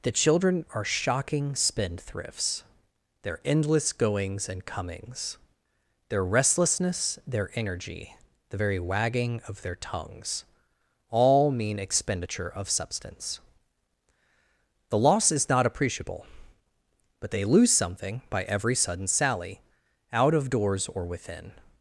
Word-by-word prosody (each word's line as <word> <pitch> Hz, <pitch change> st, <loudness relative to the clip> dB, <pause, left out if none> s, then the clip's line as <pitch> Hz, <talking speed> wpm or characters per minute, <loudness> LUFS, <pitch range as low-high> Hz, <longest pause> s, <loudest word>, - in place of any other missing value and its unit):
The 125 Hz, -, 0 dB
children 170 Hz, -, +3 dB
are 110 Hz, -3 st, -4 dB
shocking 140 Hz, +6 st, -1 dB
spendthrifts; 95 Hz, -8 st, -2 dB, 0.6 s
their -, -, -7 dB
endless 155 Hz, 0 st, +2 dB
goings 100 Hz, -3 st, -2 dB
and 95 Hz, +1 st, -9 dB
comings, 100 Hz, +6 st, -8 dB, 0.7 s
their 95 Hz, -2 st, -1 dB
restlessness, 170 Hz, -, +3 dB
their 105 Hz, -8 st, -3 dB
energy, 100 Hz, -6 st, -7 dB, 0.3 s
the -, -, -9 dB
very 100 Hz, -2 st, -1 dB
wagging 115 Hz, +6 st, -2 dB
of 110 Hz, -4 st, -12 dB
their 90 Hz, 0 st, -7 dB
tongues, -, -, -7 dB, 0.6 s
all 135 Hz, +5 st, +6 dB
mean 105 Hz, -6 st, -3 dB
expenditure 95 Hz, -2 st, -2 dB
of 95 Hz, +2 st, -9 dB
substance: -, -, -3 dB, 1.5 s
the 105 Hz, -, +2 dB
loss 200 Hz, -, +6 dB
is 145 Hz, -3 st, +1 dB
not 125 Hz, -1 st, +4 dB
appreciable, 120 Hz, 0 st, -3 dB, 0.9 s
but -, -, -10 dB
they 100 Hz, -, -2 dB
lose 205 Hz, -, +7 dB
something 100 Hz, +5 st, +1 dB
by -, -, -2 dB
every 110 Hz, +5 st, -1 dB
sudden 95 Hz, -4 st, +1 dB
sally, -, -, +1 dB, 0.5 s
out 130 Hz, +7 st, +4 dB
of 135 Hz, -5 st, 0 dB
doors 100 Hz, -6 st, 0 dB
or 90 Hz, -3 st, -7 dB
within. 85 Hz, 0 st, -12 dB
115 Hz, 120 wpm, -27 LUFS, 95-140 Hz, 1.5 s, lose